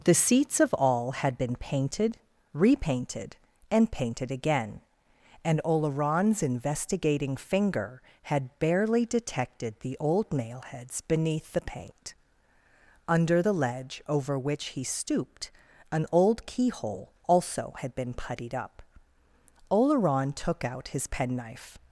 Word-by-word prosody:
The 175 - +7
seats 270 - +6
of 310 -4 +5
all 130 -2 +3
had 135 -2 -1
been 125 -1 -2
painted, 145 - -1 0.4
repainted, 150 - +2 0.3
and 220 +1 +5
painted 125 0 -4
again; 135 -5 -1 0.6
and 160 -2 +2
Oleron's 160 +6 +2
investigating 145 +1 -1
finger 190 -8 -1 0.2
had 140 -4 -2
barely 210 +9 +3
detected 125 - -3
the 130 +1 -6
old 165 +9 +1
nailheads 125 -2 -6
beneath 160 -1 0
the - - 0
paint. - - -13 0.9
Under 170 +1 +4
the 210 +4 +3
ledge 130 -5 -3
over 145 -1 -1
which 145 +3 -3
he 135 - -5
stooped - - -3 0.4
an 155 0 0
old 190 +7 +5
keyhole 250 -2 -3 0.2
also 175 0 +2
had 135 -4 -8
been 125 -2 -5
puttied 120 -1 -9
up. - - -8 0.8
Oleron 195 - +4
took 165 +1 -4
out 130 +2 -6
his 140 -3 -3
penknife. 125 -4 -6
145 Hz, 120 wpm, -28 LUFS, 130-180 Hz, 0.9 s, The